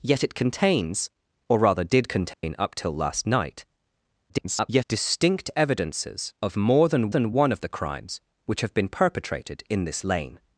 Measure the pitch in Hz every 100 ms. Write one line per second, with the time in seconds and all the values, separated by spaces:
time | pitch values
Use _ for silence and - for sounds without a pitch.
0 | 127 139 - - 123 - 196 156 80 98
1 | - _ _ _ _ 113 107 92 87 127
2 | 120 95 90 - 80 76 95 - 90 76
3 | 76 - 110 120 76 - - _ _ _
4 | _ _ _ - 92 - - 127 - 113
5 | - - 165 190 - - 151 135 80 -
6 | - 98 - _ 101 104 104 135 165 147
7 | 107 131 113 123 143 107 - - 78 69
8 | 71 - _ _ - 107 107 - 98 -
9 | 180 - - 71 - 71 - 104 82 -
10 | 95 90 67 - _